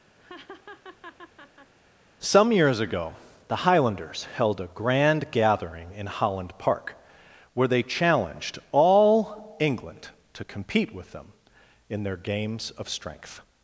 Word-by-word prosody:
Some 210 +4 +6
years 145 - +4
ago, 85 -7 -5 0.3
the - - -3
Highlanders 150 - +1
held 105 -3 0
a 90 - -10
grand 140 +6 +1
gathering 95 - 0
in 105 -1 -11
Holland 95 -2 -4
Park, - - -2 0.6
where 130 +1 +2
they 125 -1 +2
challenged 130 - -1
all 215 +2 +4
England 150 -7 -3 0.3
to - - -12
compete 165 - -3
with 90 -1 -16
them - - -17 0.6
in 105 0 -7
their 95 -2 -6
games 105 +3 -6
of - - -12
strength. - - -10
120 Hz, 115 wpm, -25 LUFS, 100-165 Hz, 0.6 s, Some